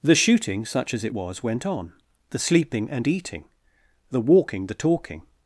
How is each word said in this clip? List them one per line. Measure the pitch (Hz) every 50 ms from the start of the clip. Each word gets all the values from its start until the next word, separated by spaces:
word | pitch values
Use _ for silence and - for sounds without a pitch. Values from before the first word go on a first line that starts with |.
| -
The | 147 165
shooting, | - - - 233 220 - - 95 101 110
such | - - 135 127 - -
as | 110 104
it | 107
was, | - 104 92 90 92 - -
went | 117 113 120 -
on, | 196 185 120 85 80 - _ _ _ _ _ _ _
the | - -
sleeping | - - 175 170 156 - - 110 107 -
and | 147 127 117
eating, | 139 175 190 180 - - 78 - _ _ _ _ _ _ _ _ _ _ _ _ _
the | 127 127
walking | 113 127 175 190 - - - 95 95
the | 95 107
talking. | - - 160 170 160 - - 85 80 78 _ _ _ _